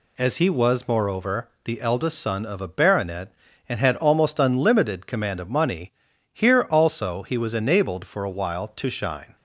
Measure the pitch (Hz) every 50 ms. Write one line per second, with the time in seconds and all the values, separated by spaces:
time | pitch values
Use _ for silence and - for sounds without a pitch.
0 | _ _ _ - 127 127 - - 165 190 170 127 117 120 127 120 - - 117 113
1 | 104 101 95 95 87 95 95 113 - _ _ _ _ - 120 - 127 117 120 127
2 | 151 165 - - - 110 98 98 107 107 101 92 95 87 - - 151 185 196 147
3 | 98 85 85 87 95 - _ _ _ _ _ _ _ - 123 101 135 131 123 -
4 | - 151 156 156 156 147 - - 139 131 127 127 147 214 247 226 151 110 95 90
5 | - - - 110 107 101 95 90 87 90 120 147 160 131 90 80 90 - _ _
6 | _ _ _ _ _ _ _ - 214 240 254 254 - - 156 156 160 156 - -
7 | 110 92 87 95 95 - 127 117 117 113 110 110 110 127 165 208 - 101 90 90
8 | 90 - - 104 101 101 90 98 98 87 85 90 101 - _ - - 131 - -
9 | 104 87 78 76 - - - _